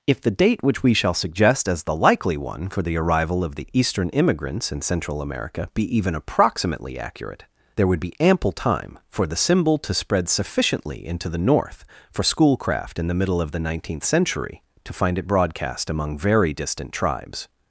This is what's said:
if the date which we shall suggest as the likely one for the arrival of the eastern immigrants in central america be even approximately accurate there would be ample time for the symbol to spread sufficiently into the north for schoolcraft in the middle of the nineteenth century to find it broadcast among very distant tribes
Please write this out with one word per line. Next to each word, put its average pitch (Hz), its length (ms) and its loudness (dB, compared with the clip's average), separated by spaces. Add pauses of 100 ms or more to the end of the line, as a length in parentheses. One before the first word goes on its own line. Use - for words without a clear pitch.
if 139 140 2
the 117 100 2
date 190 320 2
which 135 180 2
we 123 140 6
shall 92 180 0
suggest 101 560 2
as 87 140 -2
the 80 120 -2
likely 98 420 2
one 69 320 -8
for - 120 -4
the 82 160 0
arrival 82 460 2
of 78 100 -4
the 71 180 -10
eastern 101 380 0
immigrants 82 640 0
in 71 100 -4
central 78 400 -2
america 69 540 -6
be 110 80 0 (120)
even 95 200 0
approximately 78 840 -2
accurate 57 440 -12 (320)
there 104 100 4
would 92 140 2
be 85 200 -6
ample 180 320 4
time - 460 -4 (120)
for 92 180 0
the - 80 -6
symbol 160 420 2
to - 160 -4
spread 92 340 0
sufficiently - 800 -2
into 87 240 -4
the 82 80 -4
north 110 480 0 (260)
for - 120 -2
schoolcraft 113 760 2
in 85 100 -2
the 87 60 0
middle 90 260 2
of 78 120 -2
the 78 80 -4
nineteenth 80 440 -4
century 151 600 -2 (200)
to - 100 -14
find 90 260 0
it 87 80 -6
broadcast 85 600 0
among 76 300 -2
very 98 340 2
distant 69 400 -6
tribes 60 560 -4 (240)